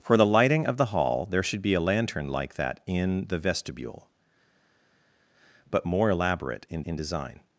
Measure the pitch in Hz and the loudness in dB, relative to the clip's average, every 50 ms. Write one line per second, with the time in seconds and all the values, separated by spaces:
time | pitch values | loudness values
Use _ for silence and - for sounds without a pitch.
0 | _ - 120 110 107 104 104 110 123 135 151 160 156 - 123 127 135 104 107 87 | _ 4 6 6 6 6 6 4 6 4 4 2 0 -2 0 0 0 0 2 0
1 | 69 62 60 64 80 - 87 90 95 - - 101 98 104 95 87 82 92 98 110 | 2 2 0 -2 -2 0 0 0 0 0 -4 -2 0 2 2 4 4 2 2 2
2 | 113 - - 78 73 69 67 67 69 - - - 71 64 - - _ - 92 90 | 0 -2 -4 -6 -4 -4 -4 -4 -4 -6 -6 -4 -4 -4 -4 -8 _ -4 -2 0
3 | 90 90 92 95 - - 92 80 78 95 85 - - - 67 - 62 58 - - | 0 0 0 -2 -2 -4 -6 -2 -2 -2 -2 -2 -6 -10 -10 -10 -12 -12 -12 -14
4 | - _ _ _ _ _ _ _ _ _ _ _ _ _ _ _ _ _ _ _ | -20 _ _ _ _ _ _ _ _ _ _ _ _ _ _ _ _ _ _ _
5 | _ _ _ _ _ _ _ _ _ _ _ _ _ _ - - - 87 87 92 | _ _ _ _ _ _ _ _ _ _ _ _ _ _ -4 -2 0 0 0 2
6 | 113 107 95 87 90 90 90 - - 64 58 - - _ - 82 71 85 85 73 | 2 2 2 2 0 0 -2 -2 -4 -8 -8 -8 -10 _ -10 -8 -6 -6 -6 -6
7 | 78 73 87 78 69 62 - - _ _ _ | -6 -6 -6 -6 -8 -10 -14 -18 _ _ _